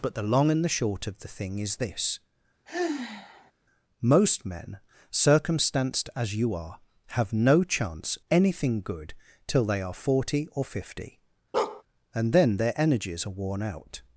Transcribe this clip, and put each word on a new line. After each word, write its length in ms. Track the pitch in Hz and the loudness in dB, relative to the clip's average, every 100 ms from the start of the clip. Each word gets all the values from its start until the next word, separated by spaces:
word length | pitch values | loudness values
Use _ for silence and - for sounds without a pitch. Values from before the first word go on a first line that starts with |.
But 140 | 175 | -4
the 80 | - | -4
long 260 | 104 127 151 | 2 4 4
and 160 | 156 | 2
the 100 | 165 | 0
short 320 | - 113 98 - | 0 -2 -2 -6
of 120 | 95 | -10
the 80 | - | -16
thing 320 | - 95 101 | -10 -6 -4
is 160 | 104 | -6
this; 440 | - 117 - - - _ _ _ _ - 339 339 285 226 208 - - _ _ _ _ _ _ | -4 -6 -4 -6 -6 _ _ _ _ -10 -4 -2 -2 -6 -10 -18 -20 _ _ _ _ _ _
most 440 | 117 147 208 - | 4 6 6 0
men 340 | 95 87 98 101 _ _ _ | -6 -10 -12 -16 _ _ _
circumstanced 1000 | - 143 147 - 160 - 139 131 - - | 0 4 4 4 0 0 0 -2 -4 -6
as 220 | - 113 | -6 -4
you 180 | 104 117 | 0 -2
are 280 | 87 82 - _ _ _ | -2 -8 -16 _ _ _
have 200 | - 107 | -2 0
no 320 | 110 123 160 | 4 6 6
chance 540 | 185 - 95 78 - - _ | 4 -2 -4 -6 -10 -10 _
anything 540 | 170 196 - 135 113 | 4 4 2 -2 -2
good 320 | 98 85 78 - - _ - | -4 -8 -10 -16 -20 _ 0
till 180 | 139 | 2
they 180 | 107 101 | 2 0
are 120 | 92 | -2
forty 540 | - - 135 127 147 156 | -4 0 0 0 -4 -4
or 140 | - | -6
fifty, 560 | 135 - - - - _ _ _ _ - - - _ _ _ | -6 -8 -10 -12 -14 _ _ _ _ -2 -2 -6 _ _ _
and 180 | 113 113 | -4 4
then 260 | 160 143 98 | 6 6 4
their 220 | 113 117 | 0 2
energies 460 | 156 123 95 85 104 | 2 2 -2 -6 -8
are 100 | 92 | -6
worn 280 | 95 98 | -4 -4
out. 380 | 107 80 - - - | -4 -8 -14 -20 -20